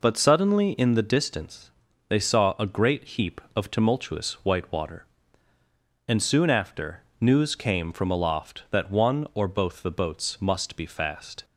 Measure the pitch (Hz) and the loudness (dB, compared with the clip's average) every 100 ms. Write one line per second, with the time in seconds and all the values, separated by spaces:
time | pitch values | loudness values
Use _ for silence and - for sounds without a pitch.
0 | 117 - - 156 196 208 202 - 123 113 | 2 4 4 4 4 2 0 2 2 2
1 | 107 135 - - 78 - - _ _ _ | 2 -2 -2 -8 -12 -18 -20 _ _ _
2 | _ 104 - 117 98 - 104 - 117 147 | _ -2 2 4 2 2 -4 0 0 0
3 | - - 90 - - - 101 - 110 120 | -6 -4 -4 -4 -8 -6 -4 0 0 0
4 | - 78 - - 98 92 - 80 76 85 | -4 -8 -8 -6 -2 -2 -2 -6 -6 -12
5 | - _ _ _ _ _ _ _ _ _ | -20 _ _ _ _ _ _ _ _ _
6 | - 110 - 143 170 117 95 - 78 87 | -2 0 2 2 4 2 0 -8 -10 -12
7 | _ _ 117 139 151 - 117 92 82 - | _ _ 4 4 2 -2 -2 -2 -2 -4
8 | 92 90 85 78 - - - 101 92 101 | -2 0 0 -2 -6 -20 -4 -4 0 2
9 | 117 143 151 104 98 98 92 - 90 82 | 2 0 -4 -4 -2 -2 -4 -4 -8 -2
10 | 85 78 - - 95 92 - - 80 - | -4 -4 -8 -4 -2 -2 -4 -8 -12 -6
11 | 76 76 - - - | -6 -6 -16 -20 -20